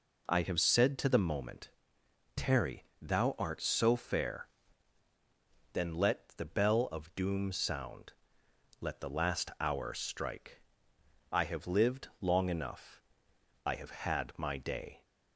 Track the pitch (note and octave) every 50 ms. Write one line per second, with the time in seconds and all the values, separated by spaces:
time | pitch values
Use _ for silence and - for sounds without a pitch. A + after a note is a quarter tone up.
0 | _ _ _ _ _ - F2 F2 E2 F#2+ F2 E2+ - - - A#2+ B2 C#3+ C#3 -
1 | - C3 B2+ A2+ F#2+ E2 D2+ C#2+ B1+ A1+ G1+ - - - _ _ _ _ _ _
2 | _ _ _ _ _ _ _ - - - C3+ B2 F2+ C#2 A#1+ - - _ _ _
3 | - D#2 F#2+ F#2+ A2+ C3+ - - G2+ E2 D#2+ - - - - - A2+ A2+ A#2+ A#2+
4 | - - G#2 E2+ C#2 A#1+ G#1+ - - _ _ _ _ _ _ _ _ _ _ _
5 | _ _ _ _ _ _ _ _ _ _ _ _ _ _ - F#2+ F2 E2+ E2 E2
6 | F#2+ G#2 C3 - _ - - - E2+ D#2+ - G2+ G2+ G#2 A2 A2+ B2 - - D#2+
7 | D#2+ - _ - F#2 G2 G2 G2 G2 G2 F#2 - - - D#2 C#2 C2 A#1+ G#1 G1+
8 | G1+ - _ _ _ _ _ _ _ _ _ _ _ _ - _ E2+ D#2+ - _
9 | C#2 C#2 C#2+ D2+ E2 F2 F2+ - - - - _ D#2 D2+ C#2+ C#2 B1 A1+ A1+ -
10 | - - - - - B1+ G#1 G1+ _ - - - _ _ _ _ _ _ _ _
11 | _ _ _ _ _ _ - F2 E2+ D#2+ E2+ D#2 - F2+ F2+ G2+ A2 B2 C3 C3+
12 | - - - _ G2+ F2+ F2+ F#2 F#2 F2+ F2 D#2+ C#2+ A#1+ - - - - - -
13 | _ _ _ _ _ _ _ _ _ _ _ _ _ C#2+ C2+ - C#2+ C#2+ - -
14 | - F2 D#2 C#2+ C2+ C2 - - D2+ D2 C#2+ C#2 C#2 C#2+ C#2 A#1 G1+ - - -
15 | _ _ _ _ _ _ _